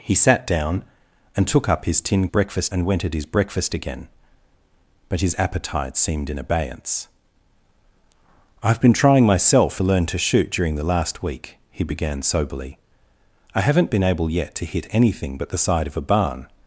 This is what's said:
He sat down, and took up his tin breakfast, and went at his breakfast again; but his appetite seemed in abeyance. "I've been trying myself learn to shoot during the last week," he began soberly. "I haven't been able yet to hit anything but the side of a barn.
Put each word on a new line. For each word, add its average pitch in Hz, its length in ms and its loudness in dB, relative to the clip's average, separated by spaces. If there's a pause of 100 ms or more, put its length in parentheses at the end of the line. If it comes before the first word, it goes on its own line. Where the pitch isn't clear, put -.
He 101 120 0
sat - 320 2
down, 82 360 0 (540)
and 196 100 2
took - 220 0
up - 160 0
his 85 160 0
tin 95 260 0
breakfast, 98 480 -2
and 90 140 0
went 92 180 0
at 80 100 -4
his 76 120 -4
breakfast - 480 -2
again; 67 340 -8 (1000)
but 87 120 -4
his 90 180 0
appetite 80 580 -4
seemed 76 340 -4
in 71 80 -6
abeyance. 67 680 -6 (1500)
"I've 110 200 2
been 123 120 8
trying 139 320 6
myself 101 580 4
learn 92 240 2
to 90 120 -6
shoot - 340 0
during 80 240 -2
the 73 80 -4
last 85 400 -2
week," - 340 -8 (140)
he - 100 -8
began 78 400 -4
soberly. 69 560 -4 (760)
"I 110 40 2
haven't 147 300 2
been 98 140 2
able 82 260 0
yet 80 240 -2
to - 120 -8
hit 85 240 -6
anything 98 460 2
but 69 140 -8
the 90 80 -4
side 80 300 0
of - 80 -8
a 73 60 -2
barn. 69 440 -2 (220)